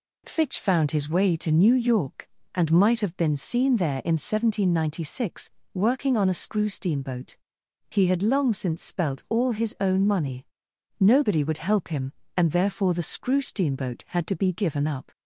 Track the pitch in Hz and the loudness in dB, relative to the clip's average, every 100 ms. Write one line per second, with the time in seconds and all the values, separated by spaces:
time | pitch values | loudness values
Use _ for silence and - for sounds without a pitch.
0 | _ _ - - 311 - - 170 151 151 | _ _ -8 -2 -2 -2 0 2 2 0
1 | 143 170 202 165 160 156 208 254 233 226 | -2 0 0 0 2 4 4 4 2 0
2 | 139 - - - - - 160 165 208 240 | -2 -10 -20 -20 -8 -2 2 4 4 2
3 | 190 - 160 147 - 240 269 233 165 135 | -4 -2 -2 0 -2 0 0 2 0 -2
4 | 160 165 - 214 226 214 185 165 156 - | -2 -2 0 0 0 0 0 2 0 -4
5 | 156 - 220 - - - - 185 214 254 | -6 -4 -6 -6 -12 -16 -12 -2 -2 0
6 | 277 240 185 180 - 208 208 - 180 143 | 0 2 0 0 -4 -2 -2 -2 -2 -2
7 | 135 123 - - _ _ _ _ _ 202 | -4 -8 -10 -18 _ _ _ _ _ 0
8 | 180 180 208 269 269 208 180 160 - - | 2 2 0 0 0 0 -2 -4 -6 -2
9 | 156 135 _ 226 254 214 220 - 190 190 | -2 -2 _ -2 0 0 -4 -2 0 2
10 | 202 196 143 127 _ _ _ _ _ _ | 2 0 -2 -6 _ _ _ _ _ _
11 | 190 269 254 165 143 151 170 214 - 147 | 4 4 4 0 0 -2 0 -2 0 -4
12 | 131 - - - 170 170 196 - 185 170 | -4 -8 -8 0 2 2 0 0 0 0
13 | - - - 277 262 - 160 135 131 120 | -2 -4 -2 0 0 0 -2 0 -4 -6
14 | - 175 165 170 185 175 175 147 151 139 | -4 -4 -4 -2 -2 0 -2 0 -2 -4
15 | - _ | -10 _